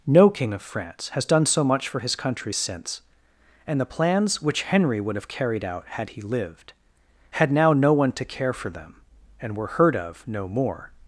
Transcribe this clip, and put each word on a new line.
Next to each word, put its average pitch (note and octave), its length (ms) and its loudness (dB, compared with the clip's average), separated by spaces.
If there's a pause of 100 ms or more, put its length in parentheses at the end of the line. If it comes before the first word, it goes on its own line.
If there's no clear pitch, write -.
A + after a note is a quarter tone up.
No F3+ 240 8
king B2+ 200 -6
of G2 120 -8
France - 460 -10
has - 160 -4
done D#3+ 200 4
so D3+ 180 2
much C3 240 0
for C3+ 120 -6
his B2 160 -4
country A#2 400 -6
since, - 480 -8 (680)
and C#3+ 140 -2
the B2 120 -6
plans F#3+ 480 0
which D3+ 220 -2
Henry D3+ 380 2
would G2+ 160 -4
have G2 100 -8
carried A2+ 380 -4
out F2+ 240 -8
had - 220 -8
he A2+ 100 -14
lived, G2+ 520 -6 (580)
had D3 200 2
now D#3 220 6
no C#3+ 180 6
one C#3+ 220 4
to - 120 -8
care C3 280 -6
for - 160 -8
them, D#2+ 320 -14 (400)
and G#2+ 160 -8
were G#2+ 180 -8
heard D#3+ 220 6
of E2+ 280 -8
no G#2 220 -6
more. G#2 460 -4 (140)